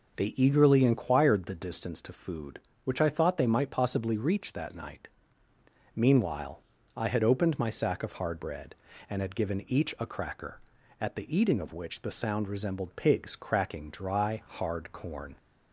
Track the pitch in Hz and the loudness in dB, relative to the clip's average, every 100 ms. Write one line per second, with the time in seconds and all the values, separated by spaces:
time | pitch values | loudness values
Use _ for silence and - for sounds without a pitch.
0 | _ - 104 - 131 143 147 139 127 113 | _ -4 -4 2 4 6 6 8 6 2
1 | - 127 151 104 87 85 92 - 90 82 | 4 4 6 4 0 -8 -2 -2 -2 -6
2 | - - - 82 71 - _ _ - 131 | -8 -12 -8 -8 -8 -14 _ _ -4 2
3 | 156 - 165 180 123 117 135 - 127 127 | 2 4 2 4 2 2 0 0 2 2
4 | 113 107 127 202 - 92 78 87 73 71 | 0 -2 0 -2 -4 -8 -10 -10 -14 -16
5 | - _ _ _ _ _ _ _ _ - | -20 _ _ _ _ _ _ _ _ 2
6 | 120 135 90 73 69 - _ _ _ - | 6 6 2 -6 -8 -12 _ _ _ -4
7 | 92 117 110 131 170 143 113 - 104 90 | -2 2 4 4 2 0 0 0 0 -2
8 | 90 - 87 80 80 71 - - _ - | -8 -6 -6 -6 -8 -10 -12 -20 _ -20
9 | - 98 95 95 101 98 - 127 156 - | -8 -4 -4 -2 -2 -2 -2 -2 -2 -4
10 | 113 - 82 - 73 - - _ _ _ | -8 -6 -8 -8 -12 -14 -20 _ _ _
11 | 107 - 101 160 214 113 78 82 82 - | -6 -6 -4 0 0 0 -2 -8 -8 -6
12 | 107 - 113 104 101 101 101 95 90 - | 0 0 0 -2 -4 -4 -4 -4 -8 0
13 | 156 131 - - - 104 95 78 76 - | 2 2 0 -10 0 0 0 -6 -12 -8
14 | 95 101 104 110 - - 87 85 80 - | -4 0 -2 -4 -10 -8 -4 -4 -8 -12
15 | 87 73 71 71 _ _ _ | -10 -10 -12 -16 _ _ _